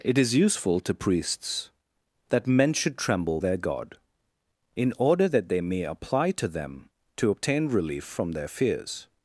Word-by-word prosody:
It 130 +1 +1
is 125 -3 +4
useful 180 - +4
to - - -2
priests, 90 -5 -1 0.6
that 125 +1 +1
men 135 +4 +5
should 155 -1 0
tremble 85 -4 -1
their 95 0 0
God, - - -6 0.8
in 125 +1 +1
order 175 +10 +4
that - - +1
they 90 - +1
may 90 +1 -3
apply 135 - -1
to 190 - -3
them 75 -5 -10 0.3
to 105 - +2
obtain 145 +9 0
relief 80 - -1
from 85 - -5
their 75 -2 -5
fears. - - -3
110 Hz, 160 wpm, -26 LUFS, 85-140 Hz, 0.8 s, men